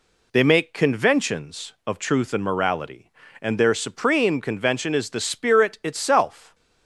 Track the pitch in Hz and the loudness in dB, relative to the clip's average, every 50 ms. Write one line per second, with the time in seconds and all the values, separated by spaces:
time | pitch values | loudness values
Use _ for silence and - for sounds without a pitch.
0 | _ _ _ _ _ _ - 123 127 143 160 170 165 _ - - 160 143 120 110 | _ _ _ _ _ _ 2 4 6 6 6 4 4 _ -2 0 0 0 0 2
1 | 143 233 285 285 - - 104 80 73 73 - - - - _ _ _ - 104 - | 2 2 2 2 0 -2 -6 -6 -8 -12 -16 -16 -16 -16 _ _ _ -8 -8 -6
2 | - - 147 131 120 - - 104 98 98 95 92 95 92 90 80 73 65 65 - | -2 0 0 0 0 0 -4 -4 -2 -2 -2 0 0 0 0 -2 -6 -12 -14 -20
3 | _ _ _ _ - - - - - 110 110 104 117 117 110 - - 117 - - | _ _ _ _ -20 -20 -20 -8 -6 -4 0 2 2 2 2 0 -4 -10 -10 -4
4 | - 247 311 311 247 196 156 135 - - 113 98 107 127 127 127 - 165 151 143 | -2 0 2 2 2 0 0 -2 -4 -6 -6 -2 -2 -2 -2 -2 -4 -2 -2 -2
5 | 117 - - 117 - - - _ - 240 226 220 220 202 - _ - 160 - - | -4 -4 -8 -6 -6 -6 -8 _ 0 2 4 4 4 2 -2 _ -10 -8 -8 -6
6 | - - 285 240 127 80 - - - _ _ _ _ _ _ _ _ | 0 2 2 2 2 0 -8 -20 -20 _ _ _ _ _ _ _ _